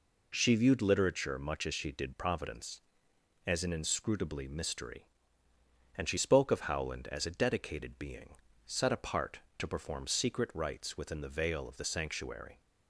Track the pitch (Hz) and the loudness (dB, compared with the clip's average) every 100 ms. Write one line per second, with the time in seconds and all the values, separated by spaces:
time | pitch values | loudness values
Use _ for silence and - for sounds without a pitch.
0 | _ _ _ - - 113 127 131 98 98 | _ _ _ 0 4 6 6 6 6 6
1 | 92 - 73 67 69 76 80 - 76 71 | 6 2 -4 -4 -2 -2 -2 -2 -4 -4
2 | 67 - 90 85 - 57 - - _ _ | -6 -2 -2 -2 -4 -8 -12 -14 _ _
3 | _ _ _ _ - 87 90 80 80 - | _ _ _ _ -2 0 0 -2 -2 -2
4 | - 107 82 73 67 73 82 - 60 60 | 0 0 -2 -4 -6 -4 -4 -6 -10 -12
5 | _ _ _ _ _ _ _ _ _ - | _ _ _ _ _ _ _ _ _ -4
6 | 85 90 - 135 135 110 - 69 65 64 | -2 0 8 8 8 0 2 -2 -2 -4
7 | 65 73 85 87 123 117 - 76 - - | -8 -4 -4 0 0 0 -4 -8 -8 -10
8 | 73 58 - - _ _ - - 131 120 | -10 -10 -14 -20 _ _ -8 0 2 2
9 | - 87 67 - - - - 87 - 71 | 0 -2 -2 -8 -20 -8 -4 -4 -4 -6
10 | 67 - 123 - 117 82 76 - - - | -2 0 0 0 -2 -2 -4 -4 -8 -8
11 | 76 78 69 69 82 78 62 - - 87 | -6 -6 -4 0 0 0 -4 -6 -4 -2
12 | 78 - 65 57 58 - _ _ | -2 -4 -6 -8 -12 -18 _ _